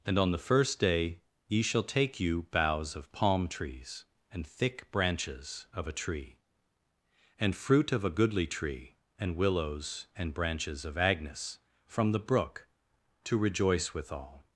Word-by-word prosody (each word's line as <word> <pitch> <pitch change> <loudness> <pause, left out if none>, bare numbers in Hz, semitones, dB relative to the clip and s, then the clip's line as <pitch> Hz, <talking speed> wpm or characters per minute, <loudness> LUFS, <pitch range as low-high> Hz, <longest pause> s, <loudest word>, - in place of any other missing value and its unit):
And 100 -2 +1
on 95 -2 +5
the 85 - 0
first 130 +9 +3
day 85 -1 +2 0.3
ye 105 +1 +2
shall 115 0 +2
take 135 -1 +1
you 85 -2 0
boughs 75 0 +1
of 75 0 -12
palm 95 -2 +2
trees 65 -6 -9 0.3
and 85 -3 -7
thick 125 +10 -3
branches 90 -4 -1
of - - -6
a - - -4
tree - - -6 1.0
and 95 -4 +2
fruit 140 +9 +4
of 120 -6 +1
a - - +2
goodly 100 0 +3
tree 70 -7 -6 0.2
and 90 -5 -3
willows 80 -6 -1
and 85 -3 -5
branches 80 -4 -3
of 80 +1 -8
agnus 90 -5 +1 0.3
from 110 -2 +1
the 110 - +2
brook 120 +5 0 0.6
to 120 - +1
rejoice 95 -3 +2
withal. 70 -3 -9
90 Hz, 155 wpm, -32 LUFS, 80-105 Hz, 1.0 s, on